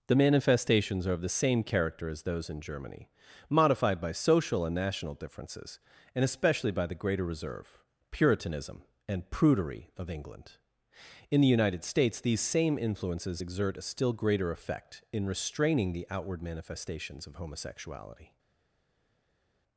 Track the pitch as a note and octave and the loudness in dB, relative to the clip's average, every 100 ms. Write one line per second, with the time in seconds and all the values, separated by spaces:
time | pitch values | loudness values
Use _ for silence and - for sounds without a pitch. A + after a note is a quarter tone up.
0 | - C3 C#3+ C#3+ C#3 A#2+ - A2 - F#2+ | 4 6 6 6 6 2 6 4 4 -2
1 | F2+ F2 F2+ - C3+ A#2+ G#2+ G2 E2 - | 0 -2 -2 0 2 0 2 0 0 -2
2 | E2 D#2 - E2+ D#2+ D2+ D2 C#2+ B1 - | -8 -6 -4 -4 -6 -10 -8 -10 -10 -14
3 | - _ - - _ D3+ D#3 B2+ A2 F2+ | -20 _ -20 -20 _ 4 4 4 2 0
4 | E2+ F2 - E3 - G2+ E2+ E2+ G2 G2 | -4 -2 4 4 4 -2 0 0 -2 -4
5 | D#2+ C#2+ D#2 - - - - - _ _ | -8 -8 -12 -12 -14 -14 -16 -20 _ _
6 | _ C3 C3 - F3 D3 A#2 F2+ E2+ F2 | _ -2 -2 2 0 2 -2 -2 -4 -2
7 | G2+ F#2+ F2+ D#2+ D#2+ A1 - _ _ _ | -2 -2 -2 -4 -8 -10 -14 _ _ _
8 | _ - D3+ G#2 F2+ D2+ C2+ - _ _ | _ 2 4 4 -2 -6 -8 -16 _ _
9 | - F#2+ - - D#3 A#2 D#2 A1+ - - | -6 -6 -6 4 6 6 2 -6 -14 -12
10 | E2+ D#2+ C2+ G1+ - _ _ _ _ - | -8 -8 -10 -14 -20 _ _ _ _ -20
11 | - - _ C#3+ C3+ A#2 G#2+ F2 - - | -20 -20 _ 4 6 6 4 0 -4 2
12 | B2 - B2 A2+ - E3 D#3+ D3 A2+ G2+ | 0 0 -2 0 0 2 2 0 -2 -2
13 | F#2 E2+ F#2+ F2 F2 F2+ G2 G2 - - | -4 -4 -6 -6 -6 -2 -2 -2 -12 -2
14 | B2+ A2 G#2+ G#2 F2 D#2+ - - _ - | -2 0 0 2 0 -4 -6 -8 _ -20
15 | _ A2 G2 F#2 - - D3+ D3+ F#2 E2+ | _ -4 -2 -4 -6 0 2 2 0 -2
16 | - G2 F2 F2 E2+ E2 - D#2+ - D#2 | -6 -8 -6 -8 -8 -10 -10 -12 -8 -8
17 | - - - D2 E2 - B1 - E2 C2+ | -10 -14 -16 -12 -10 -10 -12 -12 -14 -12
18 | G1+ - - _ _ _ _ _ _ _ | -14 -18 -20 _ _ _ _ _ _ _
19 | _ _ _ _ _ _ _ | _ _ _ _ _ _ _